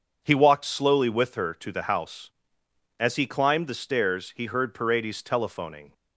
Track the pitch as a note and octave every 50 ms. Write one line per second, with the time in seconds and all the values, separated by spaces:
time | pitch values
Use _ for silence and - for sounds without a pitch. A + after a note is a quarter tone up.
0 | _ _ _ _ _ - D3 C3+ D3 C#3+ C#3+ - - - - - C#3 C#3 C#3+ C#3+
1 | B2+ A#2+ G#2+ A2+ B2+ B2 - A2+ F#2 E2 E2 _ - G#2 F2 F2+ E2 - G2+ F2+
2 | D#2+ - - - - - _ _ _ _ _ _ _ _ _ _ _ _ _ _
3 | A#2 A#2+ - - C#3 - - - C3+ C#3 D3+ D#3+ E3+ C#3 A#2 - - - C#3 B2
4 | G#2+ F#2+ F#2 F#2 F2+ - - - A#2+ A#2 A#2 B2+ B2+ A#2+ - - A#2 A2+ A#2 A#2
5 | A2+ A2 G#2 - - - C3 A#2+ A2+ G2 - - F2 D#2+ D#2 D2 D2 D2 _ _
6 | _ _ _